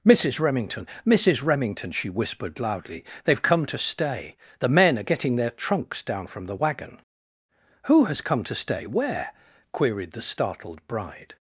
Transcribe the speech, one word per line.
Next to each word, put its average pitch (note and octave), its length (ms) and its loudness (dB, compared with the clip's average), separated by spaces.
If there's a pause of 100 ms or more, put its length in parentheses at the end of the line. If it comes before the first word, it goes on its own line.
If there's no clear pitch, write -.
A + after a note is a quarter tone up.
"Missus G3 360 6
Remington! B2+ 480 -2 (180)
Missus F3+ 380 4
Remington!" C3 480 0
she - 180 -4
whispered F#2+ 500 -4
loudly. G2 460 -6 (200)
"They've C#3+ 160 4
come E3 260 4
to - 100 -8
stay. A#2+ 580 -4 (220)
The B2+ 120 0
men D#3+ 280 6
are G#2 60 -6
getting C#3 320 0
their A#2 160 0
trunks - 500 -4
down G2 240 -4
from F#2 220 -12
the G2+ 80 -4
wagon." C#3 480 -4 (880)
"Who D4+ 180 8
has E3 160 -2
come B2 240 0
to A#2 100 -6
stay? - 320 -4
Where?" F3 460 -4 (400)
queried G2+ 400 -2
the A2+ 80 -12
startled F#2 680 -6
bride. - 480 -10 (240)